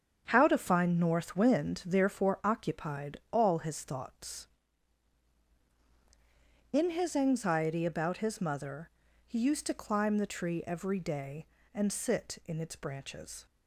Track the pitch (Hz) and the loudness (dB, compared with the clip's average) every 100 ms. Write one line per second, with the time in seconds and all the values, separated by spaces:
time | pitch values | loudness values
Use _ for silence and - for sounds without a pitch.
0 | _ _ - 226 311 311 - 175 175 170 | _ _ 2 6 6 4 2 2 4 2
1 | 170 170 - 175 240 180 160 180 175 190 | 2 0 -2 2 4 4 0 -6 0 2
2 | 190 - 196 190 202 226 - - 160 143 | 2 2 0 2 -2 -2 -4 -6 -8 -8
3 | 143 - _ 220 214 165 160 143 - 131 | -10 -14 _ 2 4 2 -2 -8 -8 -8
4 | - _ - - - _ _ _ _ _ | -8 _ -14 -14 -16 _ _ _ _ _
5 | _ _ _ _ _ _ _ _ _ _ | _ _ _ _ _ _ _ _ _ _
6 | _ _ _ _ _ _ _ 269 349 330 | _ _ _ _ _ _ _ 2 2 0
7 | 349 285 269 247 196 160 160 165 170 165 | 0 2 4 2 2 2 2 0 -2 0
8 | 160 180 220 214 170 143 143 143 170 _ | -2 -2 -4 -2 -4 -2 -6 -10 -14 _
9 | _ _ _ 233 254 302 - - - 208 | _ _ _ 0 0 0 -2 -6 -2 0
10 | 214 208 202 - 175 170 - 170 190 196 | 2 0 -2 -4 -4 -4 -4 -6 -2 -4
11 | 170 147 135 147 - _ _ - 208 - | -4 -6 -6 -12 -16 _ _ -2 -2 -2
12 | - 202 - - - 160 160 - 151 135 | 0 0 -2 -14 -8 -6 -6 -8 -10 -8
13 | - - 78 - - _ | -12 -14 -14 -16 -18 _